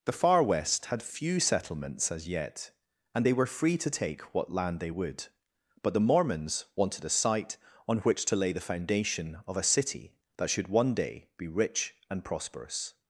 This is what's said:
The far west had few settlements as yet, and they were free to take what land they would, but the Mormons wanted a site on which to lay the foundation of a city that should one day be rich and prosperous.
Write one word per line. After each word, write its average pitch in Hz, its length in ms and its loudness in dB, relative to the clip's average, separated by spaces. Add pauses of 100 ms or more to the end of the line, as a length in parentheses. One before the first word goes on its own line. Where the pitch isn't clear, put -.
The 127 60 2
far 175 300 6
west 87 440 2
had 117 180 -4
few 170 360 -2
settlements 71 720 0
as 82 160 -8
yet, 87 440 -6 (420)
and 120 120 0
they 127 100 6
were 123 120 4
free 165 340 0
to 147 100 -2
take 82 440 -4
what - 180 0
land 87 280 -2
they 82 120 -4
would, 82 360 -6 (560)
but 101 120 0
the 107 60 4
Mormons 107 680 2 (100)
wanted 95 280 0
a 80 60 -4
site - 480 0 (300)
on 113 120 2
which - 260 2
to 110 100 2
lay 92 160 2
the 87 80 -4
foundation 87 880 -2
of 95 100 -4
a 90 60 -2
city - 540 0 (200)
that - 120 -2
should 92 180 -2
one 117 260 4
day 64 440 -4
be 85 100 -6
rich - 480 -2 (140)
and 95 140 -4
prosperous. - 720 -8 (140)